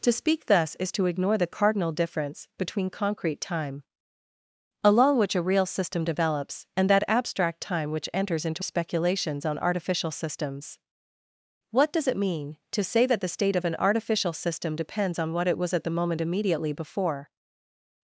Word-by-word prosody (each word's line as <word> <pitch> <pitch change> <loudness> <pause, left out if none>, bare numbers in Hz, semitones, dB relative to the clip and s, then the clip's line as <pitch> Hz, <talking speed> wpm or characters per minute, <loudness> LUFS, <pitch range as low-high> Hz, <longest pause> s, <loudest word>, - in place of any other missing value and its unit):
To 240 - +5
speak 315 +7 0
thus 165 -7 +4
is 185 0 -2
to 190 - +1
ignore 185 +4 +2
the 180 - +2
cardinal 200 -1 +1
difference 155 -3 -3
between 185 +1 -2
concrete 200 -6 -2
time, 145 -5 -4 1.0
along 245 +6 +7
which 200 -3 +2
a 180 - +2
real 190 +1 +3
system 180 -2 -2
develops, 160 -3 -2
and 190 +1 +3
that 195 0 +6
abstract 190 -8 +1
time 160 -5 -3
which 155 -1 -3
enters 185 -5 -1
into 165 +3 -3
speculations 170 -3 -1
on 150 -1 -1
artificial 175 -2 0
systems. 145 -2 -6 0.9
What 280 +6 +4
does 315 -3 -1
it 255 - +2
mean, 155 -7 -3
to 210 -2 0
say 230 +6 +4
that 245 -3 +2
the 185 - -2
state 195 +2 0
of 180 - 0
an 165 -1 0
artificial 210 -2 +2
system 165 -1 -3
depends 175 +2 -3
on 160 0 -1
what 175 +1 0
it - - +2
was 180 0 -2
at 175 - +1
the 165 0 -2
moment 170 -1 0
immediately 170 -3 0
before? 150 -1 -4
175 Hz, 170 wpm, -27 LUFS, 160-200 Hz, 1.0 s, along